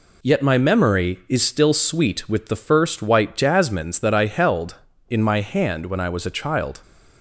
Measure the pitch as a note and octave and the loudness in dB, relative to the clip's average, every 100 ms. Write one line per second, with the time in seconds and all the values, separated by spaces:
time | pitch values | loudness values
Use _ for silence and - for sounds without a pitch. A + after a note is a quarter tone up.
0 | _ _ B2+ D3 C#3 B2+ C#3 A3+ C3+ F#2+ | _ _ 0 2 2 2 4 4 4 2
1 | F2+ F#2 - B2 - - D3+ D3 - D#3+ | 0 -4 -4 -2 -2 2 2 2 -2 0
2 | C3 F2 - G#2+ - A2 - D#3 D#3+ - | -2 -2 -4 -4 -4 -8 0 2 2 -4
3 | G#2+ A2+ G#2 - C3+ F#3 D#3 F#2+ D#2+ - | 2 2 2 -2 0 2 0 -4 -6 -4
4 | A2 G#2+ G#2+ - F3 F2 E2+ - _ _ | 0 0 0 0 0 0 -6 -12 _ _
5 | _ A2+ A2 G#2+ G2 G3 D#3 E2 F2+ F#2 | _ 0 0 0 -2 -2 -2 -4 -6 -4
6 | F2+ F2 F2+ - C#3+ D3+ C#2+ - _ _ | -4 -4 -6 -8 -6 -4 -6 -10 _ _
7 | _ _ | _ _